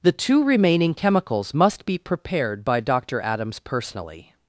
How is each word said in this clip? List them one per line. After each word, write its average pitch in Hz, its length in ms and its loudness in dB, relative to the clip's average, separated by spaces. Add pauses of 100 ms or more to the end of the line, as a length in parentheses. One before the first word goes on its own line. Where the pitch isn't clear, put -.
"'The 180 100 6
two 285 300 2
remaining 170 520 4
chemicals 151 640 0
must 180 320 2
be 185 120 -2
prepared 120 680 -4
by 120 160 2
Doctor 127 400 -2
Adams 110 400 -4
personally. 85 720 -10 (160)